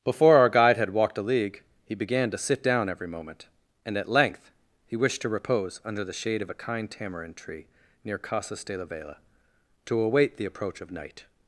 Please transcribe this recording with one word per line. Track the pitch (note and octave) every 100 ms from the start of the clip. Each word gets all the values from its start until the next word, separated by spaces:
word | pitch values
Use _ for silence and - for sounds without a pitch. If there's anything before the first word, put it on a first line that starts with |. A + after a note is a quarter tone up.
Before | - - D#3+ D3
our | B2
guide | A#2+ A#2+ A#2
had | G2+
walked | G#2 G#2+ -
a |
league, | G#2 B2+ G2+ - _ _
he | _
began | G#2 G#2 B2+ B2
to | F#2+
sit | - C#3
down | C3 B2 G2
every | F2 F2
moment, | E2 D#2 - - _ _ _
and | - G2+
at | F#2+
length | B2+ C3 - _ _ _ _ _
he |
wished | A2+ B2+ -
to | A#2+
repose | G#2+ - A#2+ F#2 -
under | A2+ G#2
the | F#2+
shade | - A#2 A2
of | F#2
a |
kind | F#2 - A2+ G#2+
tamarind | - G#2 F2 E2
tree | - - D#2+ - _ _ _
near | A2 G2+
Casas | - A2 - G2+
de | - F#2+
la |
Vela, | E2+ E2 D2 D2 _ _ _ _ _ _
to | - A#2
await | A2 C3+ C#3+ -
the |
approach | G2+ - G2+ -
of | F2
night. | F2 D2 - - _